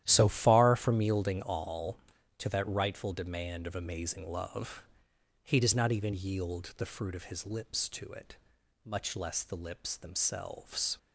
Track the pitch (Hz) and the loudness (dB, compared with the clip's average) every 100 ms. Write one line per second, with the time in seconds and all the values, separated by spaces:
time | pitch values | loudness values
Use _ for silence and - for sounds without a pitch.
0 | - - 107 - 120 113 123 120 - 113 | 4 6 6 6 8 10 10 6 4 2
1 | 107 104 98 95 - 85 80 82 82 - | 4 2 0 -2 -2 -4 -4 -4 -6 -8
2 | _ _ _ _ 104 98 101 98 101 95 | _ _ _ _ -2 0 0 0 0 -2
3 | 104 90 90 87 87 85 85 90 85 82 | -6 -4 -6 -4 -6 -6 -6 -6 -6 -6
4 | 85 95 85 87 90 107 - - - - | -6 -6 -6 -6 -6 -8 -8 -12 -18 -20
5 | _ _ _ _ - 135 117 123 117 110 | _ _ _ _ 0 2 4 2 2 0
6 | 104 92 95 95 87 87 90 - - - | -2 -4 -4 -2 -2 -6 -8 -8 -8 -4
7 | 98 90 - 90 101 110 - - - - | -6 -6 -10 -10 -8 -8 -6 -6 -6 -8
8 | - - - - _ _ _ _ 110 104 | -12 -14 -16 -20 _ _ _ _ -6 -6
9 | - 98 85 - - 87 85 87 - - | -4 -6 -4 -6 -6 -8 -8 -10 -10 -10
10 | 82 90 - 95 92 - - - - - | -8 -4 -4 -4 -8 -12 -10 -6 -4 -6
11 | _ | _